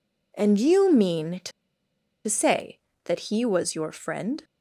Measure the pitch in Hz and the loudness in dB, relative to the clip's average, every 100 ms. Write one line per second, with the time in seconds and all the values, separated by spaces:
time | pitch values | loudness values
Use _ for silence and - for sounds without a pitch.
0 | _ _ _ - 208 202 269 381 392 277 | _ _ _ -2 2 4 4 4 6 4
1 | 185 165 156 180 - - _ _ _ _ | 4 0 -6 -10 -12 -20 _ _ _ _
2 | _ _ 214 - 302 185 - - _ _ | _ _ -6 0 0 0 -4 -20 _ _
3 | - 170 - 208 247 185 160 165 156 - | -6 -6 -2 -2 0 0 -2 -6 -8 -8
4 | - 151 180 311 - _ | -10 -6 -6 -8 -12 _